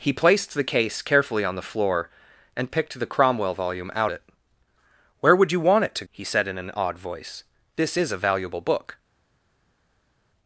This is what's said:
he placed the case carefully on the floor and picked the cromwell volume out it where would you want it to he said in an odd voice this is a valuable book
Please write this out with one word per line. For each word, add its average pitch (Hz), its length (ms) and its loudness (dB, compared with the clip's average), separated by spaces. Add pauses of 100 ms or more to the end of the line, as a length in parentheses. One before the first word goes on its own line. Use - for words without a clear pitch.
he 139 120 0
placed 190 420 2
the 143 80 -2
case 117 400 -2
carefully 120 420 2
on 92 80 -2
the 92 160 -8
floor 95 400 0 (480)
and 123 140 -6
picked - 280 -4
the 120 60 -2
cromwell 113 480 2
volume 90 400 -6
out 107 180 0
it 85 120 -8 (1000)
where 165 120 8
would 185 160 4
you 175 100 0
want 190 260 4
it - 80 -10
to - 180 -8
he 101 120 -14
said 104 220 0
in 92 120 -6
an 92 140 -8
odd 90 260 -2
voice 87 460 -12 (320)
this 160 200 0
is 175 160 0
a 95 60 -4
valuable 92 420 0
book - 380 -2 (1500)